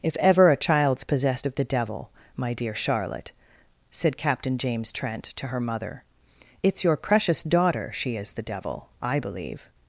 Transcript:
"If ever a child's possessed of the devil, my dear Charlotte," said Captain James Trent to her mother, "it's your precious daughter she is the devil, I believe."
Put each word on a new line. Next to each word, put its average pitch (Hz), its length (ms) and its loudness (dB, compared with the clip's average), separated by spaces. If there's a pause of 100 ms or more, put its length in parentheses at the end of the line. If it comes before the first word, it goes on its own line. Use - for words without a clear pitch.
"If 165 140 -2
ever 180 320 8
a 143 80 6
child's 147 460 2
possessed 135 440 0
of 135 120 -2
the 139 80 0
devil, 110 460 -2 (240)
my 123 180 -4
dear 113 220 -4
Charlotte," 101 580 -2 (580)
said - 260 0
Captain 131 420 -2
James 117 340 -2
Trent 113 320 -6 (120)
to 135 100 -8
her 123 140 -4
mother, 113 420 -6 (600)
"it's 190 200 2
your 160 140 4
precious - 460 2
daughter 156 500 0
she 120 240 -4
is 101 160 -8
the 110 100 -8
devil, 95 460 -8 (120)
I 131 180 0
believe." 90 500 -6 (200)